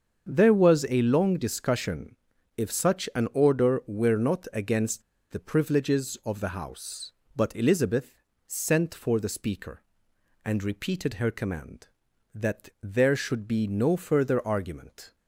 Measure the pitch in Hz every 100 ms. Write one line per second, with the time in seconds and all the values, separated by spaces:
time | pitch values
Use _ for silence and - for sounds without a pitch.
0 | _ _ - 151 220 208 180 156 131 123
1 | 120 143 190 180 - - - 123 - 78
2 | - _ _ _ _ - 107 - 170 185
3 | - 123 117 135 143 135 127 131 - 104
4 | 117 107 120 180 - 110 101 113 110 -
5 | _ _ _ - - 156 147 147 139 139
6 | 131 - 117 101 98 92 71 - - -
7 | - _ _ - 110 - 120 185 110 120
8 | - _ _ _ _ - - 160 170 -
9 | - 113 104 - 110 95 - - _ _
10 | _ _ _ _ 107 107 101 101 - 185
11 | 139 113 117 - 104 82 67 - - _
12 | _ _ _ 110 107 - - _ 101 107
13 | 131 143 - 120 107 113 107 101 131 175
14 | - 151 135 127 107 104 87 71 73 -
15 | - _